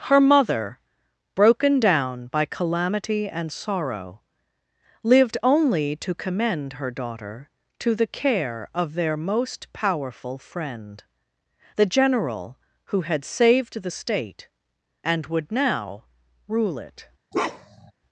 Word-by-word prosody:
Her 280 0 +7
mother, 275 - +4 0.6
broken 240 +7 +6
down 130 - +2
by 155 +4 0
calamity 190 +6 -2
and 165 -2 -6
sorrow, 130 - -5 0.8
lived 250 +1 +6
only 250 - +3
to 180 +3 -5
commend 185 -7 -2
her 135 -1 -5
daughter 120 0 -9 0.3
to 235 - +1
the 230 +1 +1
care 150 - -2
of 175 -3 -2
their 160 -2 0
most 210 +11 -3
powerful 135 - -3
friend, 115 - -10 0.7
the 210 - +5
general 180 - +1 0.3
who 195 -3 -1
had 155 -4 -2
saved 235 -2 +3
the 180 - -5
State 175 - -5 0.5
and 165 -1 -1
would 160 -2 -3
now 115 - -1 0.4
rule 215 - -1
it. - - -16
170 Hz, 115 wpm, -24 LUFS, -, 0.8 s, Her